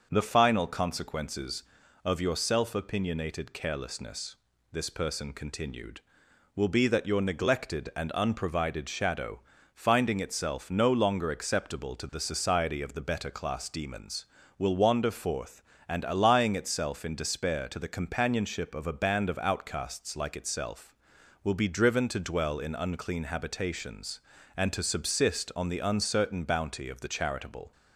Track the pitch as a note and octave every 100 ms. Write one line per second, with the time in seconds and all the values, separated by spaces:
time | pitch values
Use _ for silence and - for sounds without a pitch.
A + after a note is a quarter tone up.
0 | _ G2+ - A#2+ A#2+ A2 F2 - F2+ -
1 | E2 D#2 D2+ - C2 - - _ - _
2 | F#2+ F2 F2+ E2 - A2+ A2+ G2+ G2+ G#2
3 | F#2 D#2+ D#2+ D#2+ D#2 - E2+ C#2+ B1+ -
4 | A1 G#1 - - _ _ _ D#2+ - -
5 | E2 - C#2+ C2+ D2+ - D2+ A#1+ A1+ -
6 | _ _ _ _ _ - G2+ A#2 B2 G#2+
7 | G2 G2+ F#2+ D#2+ F#2 C3 - D#2 D2 -
8 | E2 - G#2+ G#2+ F#2 E2 E2 D#2 C#2+ -
9 | F#2+ D#2 A#1 G1+ _ - _ - - A#2+
10 | A#2+ G2 F2 - E2 C2+ - F#2 A#2+ B2
11 | G2+ G2 E2 D2 - G2+ - D2 C2+ C2+
12 | D2+ D#2 - E2 - F2 E2 D2 C#2 D#2
13 | D2 D#2+ C#2+ - D#2 C2 - E2 C#2+ A1
14 | G1+ - - _ - _ F#2+ F#2 G#2+ A#2+
15 | A#2 - F2+ C#2 A#1 - _ - - E2+
16 | - F#2 G#2+ B2 A2+ F#2+ - - D2+ C#2+
17 | E2 D#2 D#2 - F2+ D#2 B1+ - D#2+ -
18 | E2+ - B2 A#2 G2+ - E2+ D#2 D#2 D2
19 | G2 G#2 G2 D#2+ F#2+ F#2 - D2 B1+ -
20 | - D2+ D2 C#2+ - - B1 G#1 - _
21 | _ - - _ G2+ F#2+ G#2 E2+ A#2 A#2+
22 | B2 G#2+ E2 E2+ D#2 D2 D#2 D#2+ F2+ E2+
23 | - F2 D2 E2 D#2+ - F#2 E2+ - G#1
24 | - - _ - - - G2 - F2 F2
25 | - - B2 - - - F2+ F2 G2 G#2
26 | - G#2+ G#2 F#2 D#2 E2 D#2 - C2 C2
27 | C#2+ - D#2+ C2+ - - G1+ _ _